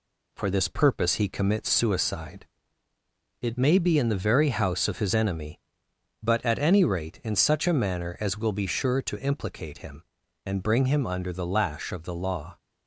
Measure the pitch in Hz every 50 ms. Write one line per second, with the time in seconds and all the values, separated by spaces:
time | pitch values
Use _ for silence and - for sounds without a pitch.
0 | _ _ _ _ _ _ _ - - 98 92 95 - - _ - 151 139 - -
1 | 92 - - - 107 95 - - 98 98 104 107 - - - - 120 110 98 90
2 | - - - 82 80 80 - - - _ _ _ _ _ _ _ _ _ _ _
3 | _ _ _ _ _ _ _ _ - 120 117 123 127 143 175 190 165 175 160 147
4 | 123 117 107 95 92 104 113 139 156 147 113 - 110 92 87 - - - 95 -
5 | 107 92 104 110 110 101 85 80 76 76 76 _ _ _ _ _ _ _ _ _
6 | _ _ _ _ - 110 117 117 - 120 117 - 143 160 196 208 180 117 95 85
7 | 78 82 - - - 117 107 - - - 151 151 - 180 170 135 107 95 92 87
8 | 87 87 87 - 107 101 - 107 113 110 98 104 98 90 - - - 127 127 135
9 | - - - - 131 139 139 - - 95 - - 90 78 73 - - 80 73 76
10 | - _ _ _ _ _ _ _ _ 98 98 95 92 107 110 131 135 131 143 147
11 | 127 90 92 92 90 92 87 90 87 87 95 107 101 82 73 - - - 101 87
12 | 82 - 87 85 92 95 92 80 76 85 87 _ _ _ _ _ _